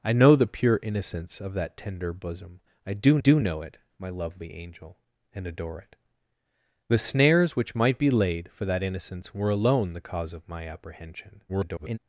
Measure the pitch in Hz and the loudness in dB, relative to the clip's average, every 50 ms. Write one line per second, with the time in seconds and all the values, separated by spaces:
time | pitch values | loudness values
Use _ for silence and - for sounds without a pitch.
0 | - 110 117 120 127 143 151 135 123 104 - - - 120 113 - - 110 104 104 | 0 2 6 8 10 8 10 8 6 0 0 0 2 2 2 2 0 -4 -4 -4
1 | 95 - - 85 85 90 - - 98 98 95 95 85 - _ - - 104 98 90 | -4 -4 -6 -8 -8 -10 -12 -10 -10 -6 -4 -4 -6 -6 _ -12 -10 -10 -8 -6
2 | 90 87 85 95 95 85 85 90 95 87 87 87 _ _ _ _ _ 98 104 104 | -6 -6 -6 -6 -8 -10 -8 -10 -12 -18 -18 -20 _ _ _ _ _ -8 -8 2
3 | - 135 151 147 - 139 151 156 113 92 80 78 82 78 - _ _ _ _ _ | 4 4 4 6 6 6 6 6 4 0 -2 -4 -8 -12 -14 _ _ _ _ _
4 | 95 92 90 90 85 82 87 92 85 82 82 85 85 87 87 - - 80 90 _ | -10 -10 -6 -4 -6 -6 -6 -10 -14 -14 -12 -14 -14 -14 -16 -18 -20 -20 -20 _
5 | _ _ _ _ _ _ _ 101 90 87 82 82 85 82 80 80 - _ - _ | _ _ _ _ _ _ _ -10 -10 -8 -8 -8 -8 -8 -8 -12 -14 _ -20 _
6 | _ _ _ _ _ _ _ _ _ _ _ _ _ _ _ _ _ _ 117 107 | _ _ _ _ _ _ _ _ _ _ _ _ _ _ _ _ _ _ 2 2
7 | - - - 135 139 151 165 175 175 165 - 127 117 - - 117 113 127 127 _ | 2 0 2 4 4 6 6 4 2 2 0 -4 -4 -4 0 0 2 2 2 _
8 | 143 143 127 113 101 90 85 85 87 - _ - 104 95 92 92 95 95 92 92 | 2 4 4 4 2 2 0 -4 -8 -12 _ -6 -4 -2 -2 -2 -2 -4 -6 -6
9 | - - 95 90 87 - - 101 104 104 104 101 107 123 139 131 104 87 82 85 | -8 -10 -12 -12 -14 -12 -8 -4 -2 0 0 2 2 2 2 2 0 -2 -6 -10
10 | _ - - 87 85 80 85 80 _ - 85 82 82 80 80 - - 85 - - | _ -8 -6 -6 -6 -6 -10 -14 _ -12 -12 -10 -10 -12 -12 -14 -14 -18 -16 -16
11 | 82 82 82 - - - - - _ _ 92 98 95 85 85 82 82 82 113 113 | -16 -16 -16 -18 -18 -20 -20 -20 _ _ -4 -4 -2 -4 -6 -10 -8 -8 -10 -8
12 | _ | _